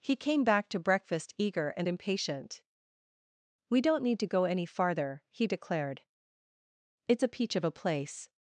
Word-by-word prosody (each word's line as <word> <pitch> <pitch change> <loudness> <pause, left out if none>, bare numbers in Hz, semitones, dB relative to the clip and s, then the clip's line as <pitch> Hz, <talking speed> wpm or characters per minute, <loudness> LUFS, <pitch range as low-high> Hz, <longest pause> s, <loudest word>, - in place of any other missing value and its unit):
He 275 - +1
came 290 +1 +2
back 205 -3 +4
to 200 - -2
breakfast 185 -2 0
eager 185 -8 -1
and 175 0 -1
impatient. 180 - -3 1.0
"We 255 +1 +4
don't 315 -2 +3
need 240 -3 +2
to 210 -2 -3
go 185 -1 +4
any 180 -1 0
farther," 155 -6 -1
he 230 - -1
declared. 165 - -3 1.1
"It's 240 +2 +4
a - - +6
peach 230 -4 -2
of 175 - -1
a 160 - +1
place. 150 -6 -4
190 Hz, 165 wpm, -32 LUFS, 170-230 Hz, 1.1 s, a